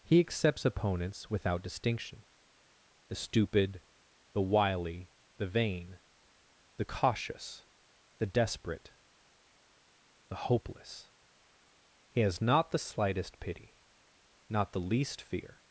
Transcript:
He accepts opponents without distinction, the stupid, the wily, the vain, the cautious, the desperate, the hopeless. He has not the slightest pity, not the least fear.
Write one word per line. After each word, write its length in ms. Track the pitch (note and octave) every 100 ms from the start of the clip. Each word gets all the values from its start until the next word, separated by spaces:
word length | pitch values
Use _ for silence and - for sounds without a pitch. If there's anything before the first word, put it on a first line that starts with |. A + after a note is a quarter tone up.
He 160 | - E3+
accepts 460 | E3+ - D#3 -
opponents 640 | - - G#2 F2+ F2 - -
without 320 | G#2 F#2+ F2+
distinction, 640 | G2 - A#2 A2+ - A2+ _ _ _ _ _ _ _ _ _
the 80 |
stupid, 680 | - - A2 G2+ G#2 G2 F#2+ _ _ _ _ _
the 80 | G#2
wily, 720 | F#2+ G#2+ G2 F#2 E2+ E2+ F2 _ _ -
the 100 | G2
vain, 520 | A2 A2 F2+ F2 F#2 _ _ _ _ _ _ _ -
the 80 |
cautious, 800 | G#2 - C3+ A2 - - - - _ _ _ _ _ _
the 80 | G#2
desperate, 680 | A#2+ A2+ - - D#2 - _ _ _ _ _ _ _ _ _ _ _ _ _ _
the 60 |
hopeless. 760 | F#2+ - A#2+ - - - - - _ _ _ _ _ _ _ _ _ _
He 140 | B2
has 200 | G#2 F2+
not 300 | A2+ D3 -
the 80 | C#3
slightest 600 | - - G2+ F#2+ F2 -
pity, 420 | - E2+ A2+ _ _ _ _ _ _ _ _
not 240 | A2 G2
the 100 | G2
least 400 | F2+ A#2 C#3 -
fear. 360 | - F#2+ - - _